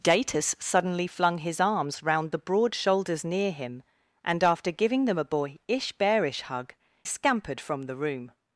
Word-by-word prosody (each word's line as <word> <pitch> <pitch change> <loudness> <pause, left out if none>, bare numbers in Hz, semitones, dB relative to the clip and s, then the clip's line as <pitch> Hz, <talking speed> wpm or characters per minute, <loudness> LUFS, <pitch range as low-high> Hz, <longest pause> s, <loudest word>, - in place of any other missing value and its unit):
Datus 170 - +3
suddenly 180 -1 +1
flung 175 -1 +1
his 165 +1 -5
arms 185 -7 +1
round 155 0 +1
the 165 - -3
broad 210 +8 +1
shoulders 190 -5 +1
near 195 +4 0
him, 125 -5 -10 0.4
and 170 +1 0
after 175 +1 +4
giving 230 +9 +2
them 200 -9 +1
a 150 - 0
boy 145 0 -3
ish, 255 +3 -1
bearish 200 -8 +2
hug, 125 -1 -8 0.3
scampered 225 - 0
from 145 -3 -5
the 130 0 -8
room. 135 -4 -5
170 Hz, 170 wpm, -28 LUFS, 150-195 Hz, 0.4 s, after